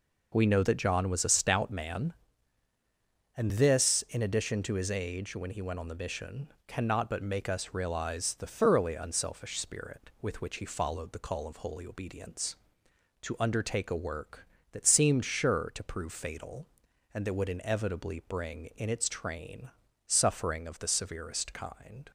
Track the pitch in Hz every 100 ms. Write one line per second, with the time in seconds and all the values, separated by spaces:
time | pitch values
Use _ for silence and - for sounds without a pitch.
0 | _ _ _ 113 110 101 95 - 98 90
1 | 95 90 85 - - 95 - 92 78 87
2 | 160 - _ _ _ _ _ _ _ _
3 | _ _ _ - 110 101 143 131 - -
4 | - 120 107 110 - 104 98 98 92 98
5 | 87 90 101 - 90 104 92 87 82 85
6 | 90 - 90 117 143 - - - 117 110
7 | 113 107 98 98 - 92 - 92 90 82
8 | 82 85 - - - - 226 147 85 78
9 | 87 - 87 - - - - - - -
10 | - _ 107 - - - 92 - 78 85
11 | 82 - - 80 78 - 82 80 90 -
12 | 90 - - - - - _ _ _ _
13 | _ _ - 117 113 110 104 107 - 85
14 | 82 76 - - - _ _ 104 - -
15 | 151 135 - - 139 87 - - - -
16 | 82 - 85 80 - 135 165 _ _ _
17 | _ 107 101 98 95 90 - 107 104 85
18 | - 82 _ 92 82 78 82 - 110 117
19 | - - - 82 92 - 131 _ _ _
20 | - - 104 - 90 80 82 80 82 -
21 | 90 82 78 - - - 92 - - 117
22 | 147